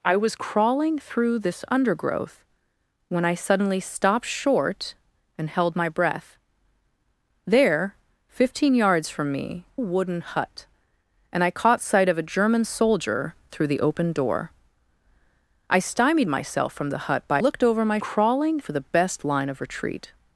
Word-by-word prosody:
I 180 +1 +4
was 220 +1 0
crawling 270 +9 +1
through 235 -4 -1
this 180 -5 -4
undergrowth 250 - -1 0.7
when 175 -1 -1
I 170 0 +2
suddenly 195 +1 +1
stopped 195 +4 0
short 275 -2 -1 0.4
and 160 -1 -5
held 170 +1 -1
my 170 -1 0
breath. 170 +1 -2 1.1
There, 225 -6 +4 0.3
fifteen 260 +3 +2
yards 190 -9 +3
from 150 -2 -4
me, 175 +5 -7
wooden 185 -7 -2
hut 155 - -6 0.7
and 175 0 +1
I 175 - +3
caught 230 +5 +3
sight 195 -2 +3
of 175 -2 +2
a 160 -1 -4
German 225 +5 +2
soldier 215 -7 0 0.2
through 155 - -1
the 145 -2 -1
open 165 +3 0
door. 140 -5 -2 1.2
I 180 - +6
stymied 255 - +2
myself - - -2
from - - -5
the - - -6
hut - - 0
by - - +2
looked 270 -1 +1
over 225 -2 +4
my 215 0 +1
crawling 255 +10 +1
for 280 - -9
the 140 -2 -5
best 175 0 +1
line 140 -1 -1
of 135 -1 -8
retreat. - - -8
195 Hz, 150 wpm, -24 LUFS, 170-235 Hz, 1.2 s, I